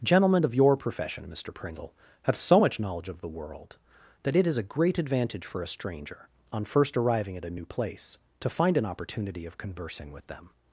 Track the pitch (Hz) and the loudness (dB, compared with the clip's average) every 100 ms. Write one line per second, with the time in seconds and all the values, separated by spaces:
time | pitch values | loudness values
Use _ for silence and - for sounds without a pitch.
0 | 120 180 190 185 147 123 139 139 120 - | 6 6 6 4 4 6 6 6 0 -4
1 | 78 - 80 82 - - 87 80 80 _ | -6 -8 -6 -6 -6 -8 -10 -10 -14 _
2 | _ _ - 123 - 190 175 - 104 85 | _ _ 0 4 6 8 6 0 -4 -4
3 | 85 85 82 80 78 73 73 - _ _ | -8 -10 -10 -10 -12 -12 -18 -20 _ _
4 | - _ - 165 175 131 101 147 170 175 | -20 _ 0 2 2 0 -2 0 0 0
5 | 147 131 120 95 - 92 87 - 98 78 | 0 0 0 -4 -8 -6 -4 -4 -6 -8
6 | 73 - - _ _ 110 104 143 143 127 | -12 -16 -20 _ _ -6 0 2 2 2
7 | 120 113 101 92 85 90 82 - 107 - | 0 0 -2 -8 -8 -10 -8 -6 -6 -4
8 | - - _ _ 165 - 175 165 107 87 | -6 -8 _ _ -6 0 2 2 -2 -6
9 | 87 - 98 87 82 - 101 90 82 - | -8 -6 -6 -6 -10 -10 -10 -10 -6 -6
10 | 76 71 - 76 87 _ _ | -8 -16 -14 -16 -16 _ _